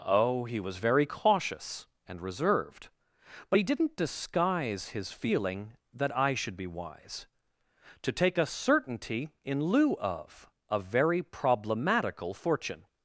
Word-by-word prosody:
"Oh, 120 Hz, +5 st, +3 dB
he 120 Hz, -2 st, -4 dB
was 95 Hz, -2 st, -7 dB
very 120 Hz, +9 st, +4 dB
cautious 195 Hz, +5 st, 0 dB, 0.2 s
and 90 Hz, -1 st, -12 dB
reserved, 95 Hz, -1 st, -1 dB, 0.6 s
but 195 Hz, -, +6 dB
he 200 Hz, -, +6 dB
didn't 305 Hz, -, 0 dB
disguise 170 Hz, -, -1 dB
his 100 Hz, -5 st, -6 dB
feeling 105 Hz, +2 st, -3 dB, 0.2 s
that 140 Hz, 0 st, -2 dB
I 135 Hz, +1 st, +3 dB
should 115 Hz, -6 st, -3 dB
be 95 Hz, -1 st, -7 dB
wise 85 Hz, -3 st, -10 dB, 0.7 s
to -, -, -1 dB
take 180 Hz, 0 st, +2 dB
a 165 Hz, -, +5 dB
certainty 140 Hz, -, 0 dB
in 140 Hz, +2 st, -2 dB
lieu 280 Hz, -, +4 dB
of 95 Hz, -5 st, -7 dB, 0.2 s
a 105 Hz, 0 st, +1 dB
very 140 Hz, -, +2 dB
problematical 115 Hz, -8 st, 0 dB
fortune. -, -, -3 dB
120 Hz, 135 wpm, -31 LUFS, -, 0.7 s, but